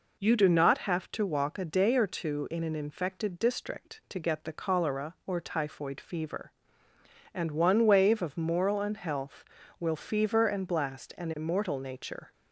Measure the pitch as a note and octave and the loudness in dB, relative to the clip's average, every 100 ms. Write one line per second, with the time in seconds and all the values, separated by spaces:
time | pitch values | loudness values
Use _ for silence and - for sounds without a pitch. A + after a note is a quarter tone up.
0 | _ _ G3+ A3+ F#3+ E3 E3+ C4 - F3+ | _ _ 2 4 6 6 4 4 0 -2
1 | - - G3+ D3 C#3+ - E3+ F#3 G3+ C4 | -2 -4 0 0 -2 -4 -2 2 4 2
2 | G#3 - D#3+ D3 C#3+ E3 E3 D#3 D3 - | 0 -2 -4 -4 -4 -4 -2 -4 -6 -4
3 | F#3 _ G#3 F3 A#3 - - - _ - | -6 _ -4 0 0 0 -8 -10 _ -20
4 | _ F#3 D#3+ D#3 - - - F#3 E3 C3+ | _ -4 -2 -2 -6 -8 0 0 0 -2
5 | D3+ - - F3 - E3 D#3 - C#3 C#3+ | -6 -10 -6 -4 -2 -4 -4 -6 -8 -8
6 | - E3 D#3 - - _ _ _ _ _ | -6 -6 -4 -6 -12 _ _ _ _ _
7 | _ - - F#3+ E3 D3+ F3 G#3+ A3 G3 | _ -20 -12 -4 -2 2 4 4 6 6
8 | G3 A3 D#3+ E3+ D#3+ E3+ F#3+ G#3 G#3 G#3 | 6 2 -2 -2 0 0 0 0 -4 -4
9 | F3 C#3+ C#3 - - - - _ E3 D#3+ | -4 -4 -6 -14 -20 -20 -20 _ -4 -4
10 | - G#3+ G#3+ A3+ A3+ G3 F#3 E3+ C3+ C3+ | -2 0 2 2 2 0 -2 -2 -2 -6
11 | - - E3 D#3 D#3+ F#3 G#3 C3+ C3+ C3 | -16 -8 -6 -4 -2 -2 -2 -4 -6 -8
12 | - - - _ _ | -8 -10 -12 _ _